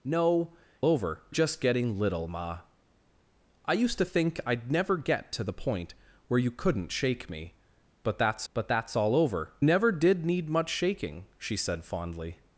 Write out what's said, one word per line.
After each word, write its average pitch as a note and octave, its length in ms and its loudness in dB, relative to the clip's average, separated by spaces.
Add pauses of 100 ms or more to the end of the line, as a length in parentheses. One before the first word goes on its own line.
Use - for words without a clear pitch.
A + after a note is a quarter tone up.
"No, E3+ 520 2 (300)
over A2 440 2
just - 320 0
getting B2 380 2
little, F2+ 280 0
ma. E2+ 340 -6 (1040)
I D3+ 80 0
used A#3 260 2
to F#3 60 4
think E3 420 0
I'd A#2+ 260 -2
never F3+ 260 2
get C#3+ 360 -2
to A2 100 -4
the G2 100 -4
point F#2+ 400 -4 (340)
where B2 120 4
you B2 120 0
couldn't G2 400 0
shake - 380 -2
me, D#2+ 280 -10 (440)
but G#2+ 160 -2
that's A2 340 0
but A2 160 -2
that's A2+ 280 -2
all A2 200 4
over, G#2 480 0
never F#3+ 280 4
did E3+ 340 2
need E3+ 240 0
much D#3+ 200 0
shaking," G2 680 -4
she - 200 -6
said E2+ 260 -4
fondly. E2+ 600 -8 (140)